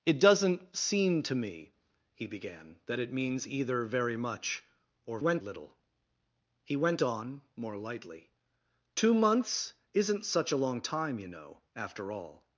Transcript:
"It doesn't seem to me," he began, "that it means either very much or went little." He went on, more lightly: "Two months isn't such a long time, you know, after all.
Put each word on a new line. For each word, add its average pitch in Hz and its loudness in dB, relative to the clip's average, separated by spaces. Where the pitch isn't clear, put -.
"It 151 4
doesn't 196 6
seem 185 2
to 135 -2
me," 95 -6
he - -8
began, 85 -12
"that 120 -2
it 123 -4
means 131 -2
either 127 0
very 120 0
much 117 -4
or 113 -6
went 160 0
little." 95 -10
He 143 -4
went 160 2
on, 123 -2
more 113 -6
lightly: 101 -10
"Two 226 6
months 220 2
isn't 202 0
such 160 0
a 143 2
long 127 0
time, 156 -4
you 95 -8
know, 78 -14
after 101 -8
all. 85 -10